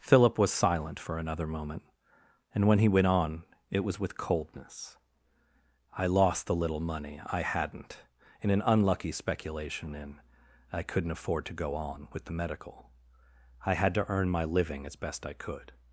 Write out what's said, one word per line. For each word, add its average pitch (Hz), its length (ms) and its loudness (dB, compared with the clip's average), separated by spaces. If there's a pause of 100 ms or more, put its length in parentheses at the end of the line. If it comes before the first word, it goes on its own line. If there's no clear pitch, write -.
Philip 120 360 8
was 101 140 4
silent 80 480 0
for 82 180 -6
another 80 300 -4
moment, 78 360 -6 (680)
and 101 140 4
when 104 120 8
he 107 100 6
went 95 180 6
on 85 380 2 (240)
it 98 120 0
was 95 180 -4
with 98 180 -4
coldness. - 800 -6 (960)
"I 92 140 -2
lost 92 420 2
the 92 80 0
little 80 260 -2
money 76 460 -8
I 90 160 -4
hadn't - 640 -6 (360)
in 104 80 0
an 101 140 4
unlucky 98 500 2
speculation 78 840 -6
in 73 260 -12 (520)
I 85 100 -4
couldn't 82 280 -2
afford 82 360 -4
to - 60 -12
go 78 220 -4
on 73 380 -8
with - 140 -10
the 87 60 -8
medical. 82 580 -8 (760)
I 95 80 0
had 92 200 2
to 104 140 0
earn 95 220 0
my 82 140 0
living 80 420 -2
as 69 100 -14
best - 300 -8
I 73 60 -8
could." - 400 -12 (200)